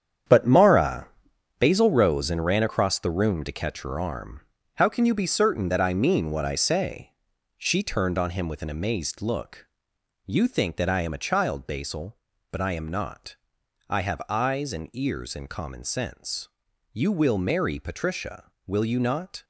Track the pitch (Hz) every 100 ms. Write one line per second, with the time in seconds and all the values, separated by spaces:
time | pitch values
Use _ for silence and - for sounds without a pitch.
0 | _ _ _ 110 120 147 202 123 71 62
1 | - _ _ _ _ _ 139 190 226 135
2 | 95 71 73 85 82 101 110 - 98 -
3 | 92 85 107 87 71 - 78 - 69 69
4 | 87 62 52 60 _ _ _ - 175 -
5 | 233 214 185 - 214 - 90 90 92 92
6 | 139 185 80 76 71 71 - 175 185 -
7 | - _ _ _ _ _ - 185 208 -
8 | 92 87 87 92 85 76 78 76 101 107
9 | 73 - 104 101 - - - _ _ _
10 | _ _ - 120 240 - 92 - 90 92
11 | 85 73 - 190 170 71 - 69 71 80
12 | 87 - _ _ _ 82 95 85 80 92
13 | 95 - - - _ _ _ _ _ 104
14 | 95 80 - 107 127 135 143 87 80 -
15 | 135 73 60 73 69 - 76 62 60 -
16 | 98 - - - - _ _ _ _ -
17 | 190 180 147 101 92 170 135 71 - -
18 | 180 - - - _ _ - 101 113 123
19 | 120 147 185 -